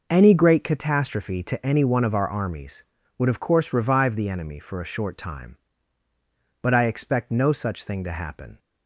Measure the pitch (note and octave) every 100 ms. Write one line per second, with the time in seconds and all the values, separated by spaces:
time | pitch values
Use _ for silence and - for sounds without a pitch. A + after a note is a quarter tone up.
0 | _ E3+ G#3 F3 E3 E3 - D3 D3+ C#3+
1 | C#3 G#2+ - F#2 F2 C3 C3+ D3 C3+ B2
2 | A#2 G#2 G2 G2+ F#2+ D#2 C2+ - _ _
3 | _ - B2 A#2 - E3 D#3 B2 A2+ C3
4 | C3 A2 G2+ F#2 D#2 D2+ - F#2 E2+ -
5 | G2+ - - C#2+ A#1+ C2 _ _ _ _
6 | _ _ _ _ _ _ B2 B2 A#2+ -
7 | - B2+ - A#2 C#3 D3 A#2+ - - G2
8 | F2 E2+ D#2+ D2 B1 A1+ _ _